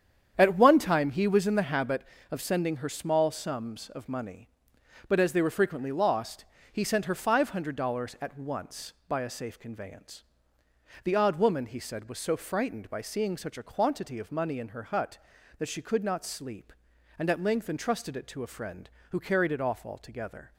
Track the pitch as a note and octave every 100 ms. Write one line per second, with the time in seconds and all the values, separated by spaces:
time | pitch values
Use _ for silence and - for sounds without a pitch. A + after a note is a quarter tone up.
0 | _ _ _ - F#3+ F3+ B3+ D#4 G3 D#3+
1 | C#3+ C3+ G3+ G3+ F#3+ G#3 D3 C#3+ B2+ C3+
2 | - - - D#3+ - F3+ E3 D3+ C#3+ -
3 | D#3+ D#3 D#3 - E3+ B2+ A2+ A2 - -
4 | B2+ B2+ G#2+ F#2 A2 _ _ _ _ -
5 | - F#3+ F3+ E3+ D#3+ F3 F#3+ C#3+ C3+ C#3+
6 | G3+ A2+ A#2+ - - _ - - G#3 G#3+
7 | F#3 F3+ A3 A#3+ C#4+ G3 D#3 C#3 B2+ B2
8 | A#2+ - C#3+ C#3 C#3 B2 - - - _
9 | _ C#3 B2 - A#2+ - A#2 G#2+ G2 G2+
10 | - - _ _ _ _ _ _ _ -
11 | - G3+ G#3 D#3+ A3 D3+ A#2+ A#2+ - A2
12 | A2+ A2+ - D#3+ - F#3+ B3 A2+ G2 G#2+
13 | - G#3 G#3+ F3 D#3 C3 - - A#3+ C#4
14 | E3+ B2 G#2 D3+ E3 C3 A2+ A2+ A2 G3+
15 | B2+ - _ - - - D3+ - - A3
16 | G3+ F3+ - - C3 G#2+ - - _ _
17 | _ - E3 E3 F#3+ A3+ - D#3+ - A3+
18 | - C3 - C#3+ A#2+ - G#2+ F2+ - -
19 | _ F3+ - F#3+ F3 D3 B2+ A2+ A#2 -
20 | - A#2+ G#2+ - D2+